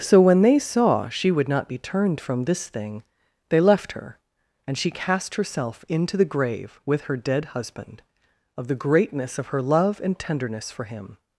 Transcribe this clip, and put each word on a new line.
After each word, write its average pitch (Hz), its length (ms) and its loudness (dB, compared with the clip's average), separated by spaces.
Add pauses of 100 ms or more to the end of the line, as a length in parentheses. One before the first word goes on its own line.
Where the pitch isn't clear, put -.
So, - 180 6
when 185 220 8
they 247 160 6
saw 156 520 0
she 185 200 -2
would 147 180 0
not 139 220 -2
be 123 80 -8
turned 190 420 -2
from 123 260 -4
this 175 240 -4
thing, 107 340 -10 (460)
they 160 100 2
left 196 320 4
her, - 260 -14 (480)
and 135 120 -6
she 175 140 -2
cast - 440 -4
herself 139 540 -6
into 170 260 -2
the 190 100 4
grave 120 600 -4
with 143 160 0
her 135 160 -6
dead 135 280 -2
husband, 107 560 -10 (540)
of 127 140 -8
the 131 100 -2
greatness 143 580 0
of 135 100 -8
her 135 140 -2
love 165 400 2
and 190 160 -2
tenderness 123 540 -6
for 120 140 -8
him." 101 320 -14 (220)